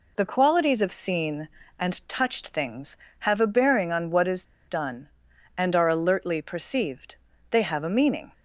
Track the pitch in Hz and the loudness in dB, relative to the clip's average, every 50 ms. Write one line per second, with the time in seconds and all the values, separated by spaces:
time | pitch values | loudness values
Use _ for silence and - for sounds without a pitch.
0 | _ _ _ - 196 - - 247 262 294 320 349 302 294 262 214 208 180 - - | _ _ _ -2 -2 0 2 4 4 6 4 4 2 2 2 2 0 0 0 -2
1 | - - 180 170 160 156 151 147 156 - - - - - _ - 180 180 175 - | 0 0 0 0 -2 -2 -4 -6 -8 -12 -16 -20 -20 -20 _ -4 -4 -2 -2 -4
2 | - - - - 262 247 - - - - - 156 143 120 110 127 139 - - _ | -6 -8 -2 -2 -2 -2 -2 -8 -10 -6 -6 -6 -6 -6 -8 -8 -8 -8 -8 _
3 | - - _ _ - 208 208 202 226 214 208 247 254 277 269 226 180 170 170 170 | -14 -20 _ _ 0 0 2 2 2 2 2 2 4 4 2 2 0 0 -2 -2
4 | 170 165 165 175 180 185 185 185 - _ _ _ _ _ - 165 151 135 123 120 | -2 0 2 2 2 2 0 -4 -6 _ _ _ _ _ -4 -4 -4 -4 -8 -10
5 | 143 _ _ _ _ _ _ _ _ _ _ - 185 185 175 175 170 165 160 165 | -14 _ _ _ _ _ _ _ _ _ _ -2 -2 2 2 4 4 4 2 2
6 | 165 180 190 185 - 180 165 156 156 - - 165 - - - 269 208 147 127 123 | 2 2 0 0 0 -4 -4 -4 -4 -6 -8 -6 -4 -2 -2 -2 -2 -2 -6 -10
7 | - - - _ _ _ _ _ _ _ - 233 208 156 165 147 151 170 196 240 | -16 -20 -20 _ _ _ _ _ _ _ 0 0 2 2 -2 -4 -2 0 2 2
8 | 285 285 180 98 71 - _ _ | 2 2 0 -2 -8 -16 _ _